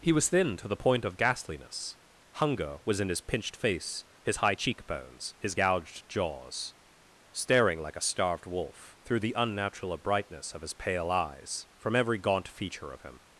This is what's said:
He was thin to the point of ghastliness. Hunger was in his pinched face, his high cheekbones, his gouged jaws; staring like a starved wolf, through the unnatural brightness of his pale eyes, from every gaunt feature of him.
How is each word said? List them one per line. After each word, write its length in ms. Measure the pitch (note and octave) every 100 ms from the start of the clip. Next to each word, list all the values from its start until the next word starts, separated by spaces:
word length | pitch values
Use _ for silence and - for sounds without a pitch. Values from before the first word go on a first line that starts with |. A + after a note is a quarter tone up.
He 100 | E3
was 180 | D#3 -
thin 280 | F3+ F3 F2+
to 100 | G2+
the 100 | G2+
point 280 | C3 B2
of 100 | G#2+
ghastliness. 800 | F#2 A#2 B2 - D2+ B1+ - - - - - -
Hunger 480 | - D3+ A#2+ D2+ D2
was 140 | - G2+
in 100 | G2
his 120 | F2
pinched 340 | - B2 -
face, 520 | - A#2 E2+ - - - -
his 140 | - G#2
high 160 | G#2+
cheekbones, 840 | G2+ C3+ A2+ - D2+ B1+ B1 - -
his 160 | G#2
gouged 560 | F2+ F#2+ F#2 E2+ - -
jaws; 640 | G#2 F2 C2+ B1+ - - - - - - - -
staring 500 | - - B2+ G#2+ D#2+
like 140 | D2+ E2
a 120 | -
starved 380 | - F#2 E2+ F#2
wolf, 520 | F2+ D#2 - - - -
through 160 | A#2
the 140 | A2 A#2
unnatural 580 | A#2 G2+ G2+ - F#2 E2
brightness 580 | G2+ G2+ - D#2 -
of 60 | -
his 140 | D#2
pale 360 | - - F#2 E2+
eyes, 580 | F2+ D#2 C#2 - - - -
from 180 | A2+ A#2+
every 220 | A#2 A2
gaunt 300 | G2+ F#2+ -
feature 440 | - F#2+ - C#2+
of 120 | C2
him. 180 | C#2+ B1+ -